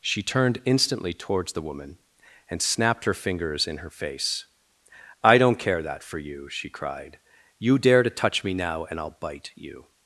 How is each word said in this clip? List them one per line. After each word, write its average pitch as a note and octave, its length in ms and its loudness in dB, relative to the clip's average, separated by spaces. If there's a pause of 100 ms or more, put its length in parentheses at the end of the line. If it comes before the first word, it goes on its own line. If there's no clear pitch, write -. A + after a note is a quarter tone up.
She - 220 -4
turned B2+ 420 2
instantly B2+ 480 0
towards F#2 400 -2
the E2 80 -4
woman, C#2+ 380 -10 (500)
and F2 120 -6
snapped - 440 0
her G2+ 80 2
fingers E2+ 540 -2
in D#2 100 -8
her E2+ 140 -12
face. - 540 -6 (800)
'I A2+ 140 10
don't B2 220 6
care F2 240 0
that C#2+ 200 -8
for - 140 -10
you,' C#2+ 320 -10
she - 200 -10
cried. C#2 500 -10 (400)
'You B2 180 4
dare B2+ 240 8
to A#2 80 2
touch - 340 0
me F#2+ 120 -2
now, E2 300 -4
and D#2+ 140 -8
I'll D#2 220 -8
bite D2 340 -10
you.' C2 360 -18 (140)